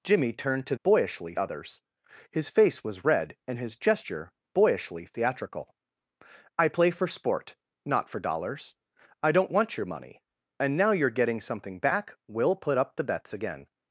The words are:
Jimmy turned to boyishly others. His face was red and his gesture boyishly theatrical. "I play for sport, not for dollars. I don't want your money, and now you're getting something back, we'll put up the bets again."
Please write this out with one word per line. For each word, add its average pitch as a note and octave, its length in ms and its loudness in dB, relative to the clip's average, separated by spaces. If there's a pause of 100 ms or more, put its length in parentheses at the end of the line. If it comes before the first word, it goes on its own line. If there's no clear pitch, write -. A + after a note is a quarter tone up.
Jimmy C#3+ 300 2
turned C3 320 -4
to C3+ 160 -2
boyishly G2 540 0
others. E2 440 -6 (500)
His D#3 180 -4
face - 340 4
was F#2+ 200 -8
red F#2+ 340 0 (100)
and B2 120 -6
his A#2 180 -8
gesture G3+ 560 -2 (200)
boyishly G#2 520 2
theatrical. A2+ 720 -6 (840)
"I E3 120 4
play F3 220 4
for F3 160 -2
sport, - 500 -4 (280)
not C#3 240 0
for A2+ 120 -8
dollars. E2+ 540 -6 (480)
I D#3 100 4
don't F#3 180 4
want G#3+ 260 0
your G2 100 -4
money, C2+ 360 -12 (360)
and C#3 180 0
now G#3 160 4
you're D3 180 2
getting A#2 300 0
something G2 380 -8
back, E3+ 360 -2 (120)
we'll A#2+ 280 0
put D3 220 -2
up C3 180 0
the D#3+ 80 -4
bets G#2 300 -6
again." F2+ 340 -8 (240)